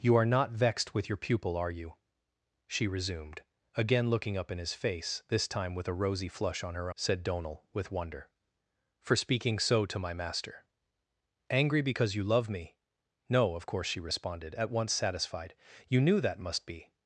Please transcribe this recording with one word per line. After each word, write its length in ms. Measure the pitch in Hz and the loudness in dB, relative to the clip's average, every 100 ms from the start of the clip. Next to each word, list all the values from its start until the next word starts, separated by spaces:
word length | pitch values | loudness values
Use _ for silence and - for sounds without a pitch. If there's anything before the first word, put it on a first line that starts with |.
"You 120 | 120 | 8
are 100 | 117 | 6
not 240 | 113 127 127 | 6 4 2
vexed 460 | 113 120 - - | 4 2 2 -2
with 140 | 110 - | -2 -2
your 80 | 104 | -4
pupil 380 | - 117 95 | 0 0 0
are 140 | 85 87 | -2 -2
you?" 240 | 85 82 - _ _ _ _ _ _ | -4 -10 -14 _ _ _ _ _ _
she 220 | _ - 104 | _ -2 0
resumed, 540 | 92 90 85 78 78 _ _ _ | 0 -4 -6 -8 -16 _ _ _
again 340 | - 110 123 120 | -4 4 4 4
looking 260 | 113 107 | 2 0
up 140 | 98 87 | -4 -4
in 80 | 90 | -6
his 160 | 85 | -6
face, 480 | - 117 85 - - _ | -4 -4 -2 -6 -10 _
this 200 | 113 - | -2 0
time 280 | 107 92 | -4 -4
with 120 | 90 90 | -4 -4
a 60 | |
rosy 340 | 90 98 95 92 | 0 0 0 -4
flush 360 | - 98 - | -2 -4 -2
on 100 | 90 | -6
her?" 160 | 87 90 | -6 -6
said 280 | 87 - 92 | -4 -2 0
Donal, 420 | 90 87 80 78 _ | 0 -2 -4 -10 _
with 180 | 107 92 | -6 -4
wonder. 380 | 92 85 69 - _ _ _ _ _ _ _ | -4 -6 -10 -16 _ _ _ _ _ _ _
"For 160 | - 120 | 2 2
speaking 420 | - 123 123 107 | 2 0 0 0
so 280 | - 113 101 | 2 2 2
to 120 | 101 | -2
my 140 | 90 | -6
master." 540 | 87 85 - - - _ _ _ _ _ _ _ _ _ | -4 -4 -6 -10 -16 _ _ _ _ _ _ _ _ _
"Angry 320 | 127 147 151 | 2 4 2
because 340 | 135 117 113 | 0 2 2
you 80 | 101 | 2
love 280 | 98 120 110 | 2 2 2
me?" 260 | 95 82 _ _ _ _ _ _ | -6 -8 _ _ _ _ _ _
"No, 260 | 127 107 85 | 4 4 0
of 80 | |
course!" 240 | - 98 85 | -4 -4 -2
she 120 | - | -6
responded, 540 | 82 - 92 87 95 117 | -4 -4 -4 -8 -8 -4
at 140 | 110 | -2
once 220 | 113 110 | 0 0
satisfied. 600 | - 104 92 - 87 - - - - _ | 0 0 -2 -6 -6 -10 -16 -20 -20 _
"You 100 | 127 | 4
knew 220 | 143 208 | 4 4
that 180 | 113 87 | 0 -2
must 280 | 90 - - | -6 -6 -8
be! 260 | 82 - _ | -14 -16 _